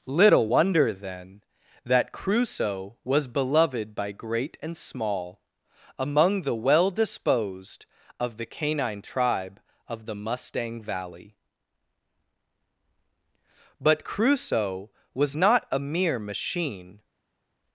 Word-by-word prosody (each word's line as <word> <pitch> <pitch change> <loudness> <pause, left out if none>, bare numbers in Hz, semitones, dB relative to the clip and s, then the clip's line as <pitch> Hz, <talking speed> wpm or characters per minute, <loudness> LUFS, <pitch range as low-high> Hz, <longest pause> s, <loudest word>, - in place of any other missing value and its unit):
Little 145 - +6
wonder, 155 - +3
then, 95 +1 -12 0.4
that 125 0 +2
Crusoe 115 - -1
was 140 +2 +1
beloved 130 -4 +1
by 100 0 -4
great 115 +7 -5
and 165 +1 -5
small 100 -8 -2 0.6
among 155 +8 +2
the - - -1
well 150 - +4
disposed 110 - 0 0.3
of 120 -3 -4
the 115 - -6
canine 135 -5 -3
tribe 100 -5 -2 0.3
of 115 -2 -8
the 110 - -7
Mustang 115 +1 -3
Valley. 100 0 -8 2.5
But 155 0 +3
Crusoe 110 - +1 0.2
was 145 +2 +1
not 205 +9 +4
a 135 - +1
mere 155 0 -1
machine. 105 - -5
120 Hz, 100 wpm, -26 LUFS, 105-155 Hz, 2.5 s, Little